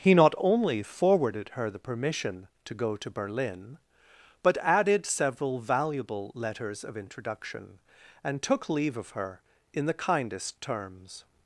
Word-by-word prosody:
He 190 Hz, -1 st, +9 dB
not 155 Hz, -3 st, +10 dB
only 205 Hz, -, +3 dB
forwarded 115 Hz, -, +3 dB
her 115 Hz, -4 st, -4 dB
the 100 Hz, -, -11 dB
permission 120 Hz, -7 st, -4 dB, 0.2 s
to -, -, -9 dB
go 110 Hz, -3 st, -2 dB
to -, -, -9 dB
Berlin, 110 Hz, -, -5 dB, 0.6 s
but 180 Hz, -1 st, +5 dB
added 205 Hz, -1 st, +5 dB
several 135 Hz, -1 st, 0 dB
valuable 115 Hz, -5 st, -1 dB
letters 110 Hz, -3 st, -6 dB
of -, -, -11 dB
introduction, 100 Hz, -3 st, -9 dB, 0.5 s
and 140 Hz, 0 st, -3 dB
took 270 Hz, -, +1 dB
leave 150 Hz, -5 st, 0 dB
of 105 Hz, -4 st, -9 dB
her 95 Hz, -2 st, -7 dB, 0.3 s
in 145 Hz, -2 st, -1 dB
the 165 Hz, -, +1 dB
kindest 140 Hz, -, -2 dB
terms. 95 Hz, -2 st, -8 dB
125 Hz, 140 wpm, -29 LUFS, 105-155 Hz, 0.6 s, not